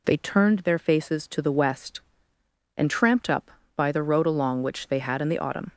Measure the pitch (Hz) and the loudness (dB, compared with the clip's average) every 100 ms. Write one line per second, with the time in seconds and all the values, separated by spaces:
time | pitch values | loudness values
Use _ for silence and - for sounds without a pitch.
0 | - 156 - 202 208 208 175 170 - 156 | 2 0 2 2 4 2 0 0 2 0
1 | - 156 - - 147 139 139 131 - - | 0 -6 -4 -2 0 2 2 0 -12 -20
2 | _ _ _ _ _ _ _ - 147 - | _ _ _ _ _ _ _ -4 -2 2
3 | 233 240 - 139 _ - _ - 143 151 | 2 2 0 -4 _ -20 _ -4 -2 0
4 | 151 151 165 156 131 127 131 - - 135 | 0 2 2 0 0 0 -4 -6 -4 -4
5 | 131 135 147 165 135 - - | -2 -2 -2 -2 -4 -6 -10